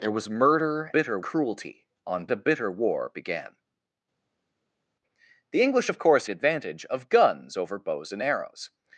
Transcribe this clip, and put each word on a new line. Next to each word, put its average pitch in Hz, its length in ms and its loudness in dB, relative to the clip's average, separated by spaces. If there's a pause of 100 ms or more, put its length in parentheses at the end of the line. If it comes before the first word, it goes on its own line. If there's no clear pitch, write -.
There 107 100 -2
was 107 200 -6
murder 151 640 0
bitter 131 320 0
cruelty 120 640 -4 (180)
on 87 260 -4
a 104 120 -2
bitter 123 300 0
war 87 400 -2
began. 80 440 -8 (1900)
The 180 100 2
English 254 300 2
of 185 100 -4
course 147 320 4
advantage 101 560 -2
of 131 240 -8
guns 98 460 4
over 95 240 -4
bows 78 320 -6
and 101 100 -6
arrows. 131 480 -4 (280)